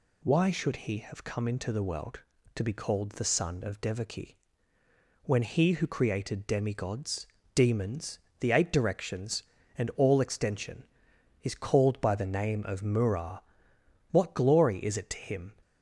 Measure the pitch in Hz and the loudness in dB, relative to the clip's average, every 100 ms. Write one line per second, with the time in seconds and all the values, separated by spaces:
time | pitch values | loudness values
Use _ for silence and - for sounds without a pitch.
0 | _ _ 147 151 190 170 151 - - 107 | _ _ 0 2 2 0 -4 -4 -6 -8
1 | - - - - 117 123 - 110 98 78 | -8 -14 -10 -4 -2 -2 -2 -2 -2 -4
2 | - - _ _ _ - 117 98 - 101 | -8 -14 _ _ _ -6 -4 -4 -2 -2
3 | 104 - 113 - 85 90 101 101 113 113 | -2 -6 -4 -2 -4 -6 -8 -6 -4 -4
4 | 113 - - _ _ _ _ _ _ _ | -6 -8 -12 _ _ _ _ _ _ _
5 | _ _ - 127 113 - 165 170 165 - | _ _ 0 0 2 2 2 2 -2 0
6 | 120 98 - 98 - 104 107 101 90 113 | 0 0 -2 -6 -2 -2 -2 -4 -6 -6
7 | 156 - - _ _ - 123 113 98 143 | -8 -10 -10 _ _ 4 4 4 -2 -6
8 | - - _ _ 123 120 175 151 110 - | -10 -14 _ _ 2 4 4 2 2 -2
9 | - 92 104 - _ _ _ - 120 - | -8 -8 -6 -8 _ _ _ -4 -4 2
10 | 135 139 123 - 107 104 - - - _ | 4 6 2 -2 -2 -2 -8 -12 -20 _
11 | _ _ _ _ - - - 143 131 127 | _ _ _ _ -8 -6 4 6 6 4
12 | 113 104 95 98 107 107 107 95 104 104 | 0 0 0 -2 -2 -2 -4 -4 0 2
13 | 120 92 85 92 _ _ _ _ _ _ | 2 0 -4 -12 _ _ _ _ _ _
14 | _ 170 175 - 131 156 147 92 107 104 | _ 2 2 2 6 6 4 2 -4 -4
15 | - - - 98 92 - _ _ | -8 -18 -10 -10 -10 -18 _ _